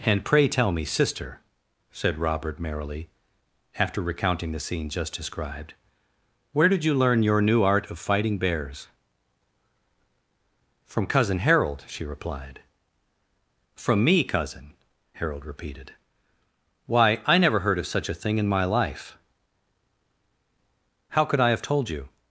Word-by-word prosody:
"And 105 -3 +2
pray 150 -1 +5
tell 125 -6 +1
me, 80 -2 -3
sister," 75 - -2 0.5
said - - -2
Robert 80 0 -3
merrily, 75 -1 -7 0.7
after - - -1
recounting 85 -1 -2
the 80 - -6
scene 80 0 -5
just - - -5
described, 75 -1 -8 0.8
"where 155 +4 +5
did 190 -4 +1
you 155 -2 +2
learn 125 -3 +4
your 105 -1 +3
new 110 +2 +4
art 100 +1 +2
of 85 - -10
fighting 100 +3 0
bears?" 75 -6 -3 2.0
"From - - -2
cousin 95 -2 +1
Harold," 70 -5 +3
she - - -8
replied. 70 -2 -10 1.1
"From 105 - +1
me, 175 +2 +5
cousin!" 75 - -5 0.4
Harold 75 -3 -7
repeated. 75 -3 -12 0.9
"Why, 115 -2 +4
I 160 +3 +7
never 165 - +5
heard 100 -1 0
of 90 - -4
such - - -3
a - - -3
thing 110 +5 -2
in 105 - 0
my 95 -2 +1
life. 110 +2 -2 1.9
How 155 0 +2
could 145 -2 0
I 120 -1 +5
have 115 - 0
told 145 -7 -1
you?" 70 -3 -8
95 Hz, 135 wpm, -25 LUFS, 75-115 Hz, 2.0 s, I